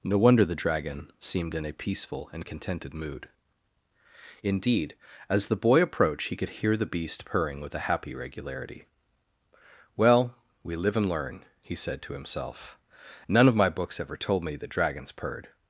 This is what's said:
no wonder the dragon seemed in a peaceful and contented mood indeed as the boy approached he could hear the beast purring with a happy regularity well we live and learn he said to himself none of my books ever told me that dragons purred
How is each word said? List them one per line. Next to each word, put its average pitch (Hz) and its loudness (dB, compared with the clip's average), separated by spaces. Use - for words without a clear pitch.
no 98 2
wonder 117 8
the 85 2
dragon 76 -4
seemed 82 -2
in 80 -4
a 76 -6
peaceful - -6
and 82 -8
contented 82 -8
mood 76 -10
indeed 98 0
as 101 0
the 110 2
boy 123 4
approached 80 0
he 76 -6
could - -4
hear 107 0
the 107 -2
beast 82 -6
purring 73 -2
with 73 -10
a - -6
happy - -2
regularity 131 -12
well 120 4
we 82 -6
live 101 2
and 104 2
learn 78 -4
he - -10
said - -4
to - -10
himself - -8
none 120 8
of 117 6
my 98 6
books 85 -4
ever 76 -8
told 92 0
me 82 -6
that - -10
dragons - -2
purred - -8